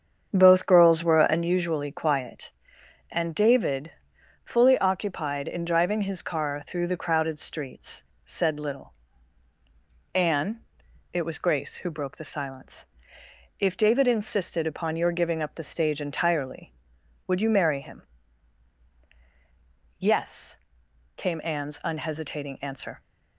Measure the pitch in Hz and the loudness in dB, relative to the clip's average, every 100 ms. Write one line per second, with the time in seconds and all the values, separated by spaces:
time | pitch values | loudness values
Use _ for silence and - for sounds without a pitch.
0 | _ _ _ 185 185 185 - 180 170 165 | _ _ _ 8 8 8 6 8 8 6
1 | 165 160 151 170 170 180 170 156 143 - | 2 4 4 2 0 0 0 -4 -4 -2
2 | 160 139 127 - - _ _ - - _ | 0 0 -4 -12 -16 _ _ -20 -20 _
3 | _ 170 170 160 214 247 170 135 151 _ | _ -6 -4 2 4 4 2 -4 -8 _
4 | _ _ _ _ - 233 247 262 185 190 | _ _ _ _ -4 4 4 4 2 0
5 | 208 - 151 143 143 - 170 170 175 214 | -6 -6 -4 -4 -4 -6 0 2 2 0
6 | 196 185 - 165 147 143 - 175 175 180 | -2 -4 -4 -4 -2 -4 -6 -4 -2 -4
7 | - 160 160 151 - - 135 - - - | 0 0 0 -4 -6 -6 -8 -8 -8 -8
8 | _ _ - - 165 151 147 139 - _ | _ _ -6 0 0 0 -6 -8 -14 _
9 | _ _ _ _ _ _ _ _ _ _ | _ _ _ _ _ _ _ _ _ _
10 | _ 185 175 147 170 226 _ _ _ - | _ -2 0 0 -2 -6 _ _ _ -20
11 | _ 180 160 156 180 143 107 - 175 151 | _ -6 -4 -2 0 0 -2 -6 -6 -6
12 | 139 - - 151 139 131 - - - _ | -8 -6 -6 -4 -6 -10 -14 -16 -16 _
13 | - - - - _ _ 196 - 214 240 | -20 -20 -20 -20 _ _ -2 2 2 4
14 | 247 226 208 208 - 170 156 147 165 160 | 4 2 0 0 0 -2 -2 -4 -4 0
15 | 175 170 170 160 151 - 156 - 156 151 | 0 0 -2 0 -4 -4 -4 0 0 0
16 | 143 - 170 165 131 - - _ _ _ | -6 -2 0 0 -2 -10 -16 _ _ _
17 | _ _ - 185 220 208 165 139 139 - | _ _ -4 0 2 2 2 -2 -8 -16
18 | _ _ _ _ _ _ _ _ _ _ | _ _ _ _ _ _ _ _ _ _
19 | _ _ _ _ _ _ _ _ _ _ | _ _ _ _ _ _ _ _ _ _
20 | 185 202 - - - - _ _ _ _ | 0 0 -2 -6 -8 -10 _ _ _ _
21 | _ - 185 165 165 151 143 147 - 160 | _ -6 -4 -4 -6 -6 -6 -6 -6 -4
22 | 160 151 156 151 139 135 143 135 - - | -6 -6 -6 -8 -10 -8 -8 -4 -6 -8
23 | _ _ _ | _ _ _